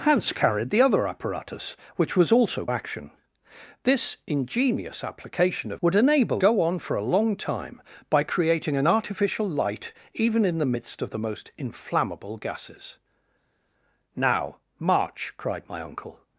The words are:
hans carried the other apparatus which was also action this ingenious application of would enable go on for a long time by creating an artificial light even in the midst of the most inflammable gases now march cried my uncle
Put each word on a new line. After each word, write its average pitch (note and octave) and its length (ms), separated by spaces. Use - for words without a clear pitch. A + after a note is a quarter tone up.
hans D4 320
carried A2+ 380
the G#3+ 100
other G3+ 260
apparatus - 680
which - 220
was E3+ 140
also A3+ 380
action G2 420
this - 320
ingenious C#3+ 720
application C3 720
of - 100
would E3+ 140
enable A3 480
go G3+ 240
on E3+ 180
for - 160
a G#2 80
long G3 320
time - 480
by D3 140
creating D#3+ 540
an C#3 100
artificial G3+ 600
light A2 420
even A3 320
in E3+ 140
the C3+ 140
midst - 300
of B2 80
the - 80
most G#2+ 400
inflammable A2+ 800
gases - 600
now A2 400
march D#3 580
cried F#2 320
my E2+ 120
uncle D#2+ 380